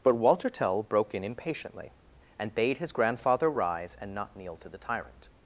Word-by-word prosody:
But 130 -2 +7
Walter 125 - +5
Tell 95 - 0
broke 105 0 +1
in 95 - -4
impatiently, 130 +9 -7 0.5
and 105 +1 -5
bade 135 +6 +2
his 170 -2 -5
grandfather 125 +6 +3
rise, 85 - -2
and 100 -1 -10
not 105 0 -7
kneel 95 -2 -12
to - - -18
the - - -15
tyrant. - - -7
110 Hz, 185 wpm, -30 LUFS, 100-130 Hz, 0.5 s, But